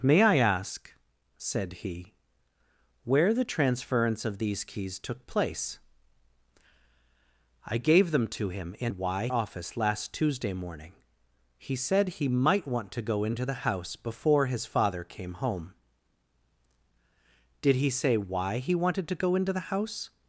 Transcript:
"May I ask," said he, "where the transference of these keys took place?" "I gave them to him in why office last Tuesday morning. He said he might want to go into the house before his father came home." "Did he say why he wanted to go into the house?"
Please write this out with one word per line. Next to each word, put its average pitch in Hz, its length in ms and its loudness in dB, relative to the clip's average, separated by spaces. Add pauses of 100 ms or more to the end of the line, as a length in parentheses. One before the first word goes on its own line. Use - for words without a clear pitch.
"May 151 200 6
I 202 140 6
ask," 98 540 0 (460)
said 95 440 -4
he, 90 340 -8 (880)
"where 156 320 4
the 247 100 0
transference 123 800 0
of 101 140 -4
these 104 240 -2
keys 95 340 -6
took - 300 -10
place?" - 500 -2 (1900)
"I 110 120 -2
gave 165 320 6
them 135 200 2
to 104 200 -4
him 90 300 -6
in 120 140 -2
why 95 420 -2
office 110 460 -4
last 107 360 -2
Tuesday 127 400 -2
morning. 87 420 -8 (640)
He - 180 -6
said 190 420 0
he 143 100 0
might 131 380 2
want 117 260 -2
to 117 100 -4
go 107 220 0
into 113 220 -2
the 131 160 -6
house 95 340 -4
before 139 520 2
his 127 180 -4
father 98 380 0
came 90 300 -10
home." 95 400 -4 (1900)
"Did 135 140 6
he 135 160 2
say 127 260 2
why 95 400 -2
he 139 160 -2
wanted 175 360 -2
to 175 60 -2
go 180 200 0
into 190 160 0
the 180 160 -4
house?" 208 420 -6 (200)